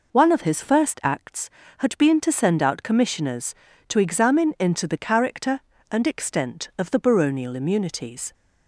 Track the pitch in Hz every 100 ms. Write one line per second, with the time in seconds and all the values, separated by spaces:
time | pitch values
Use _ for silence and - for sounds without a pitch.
0 | _ 233 320 320 170 156 - 285 302 -
1 | 139 139 - - - _ - _ 262 -
2 | 294 320 330 - 196 165 135 - - 226
3 | 247 - 143 120 - - _ _ _ 220
4 | 185 170 226 294 320 - 180 170 165 160
5 | - 220 254 - 262 269 _ _ _ 214
6 | 226 - - 170 127 156 - - 180 247
7 | 254 220 147 135 123 127 143 208 180 -
8 | 120 123 - _ _ _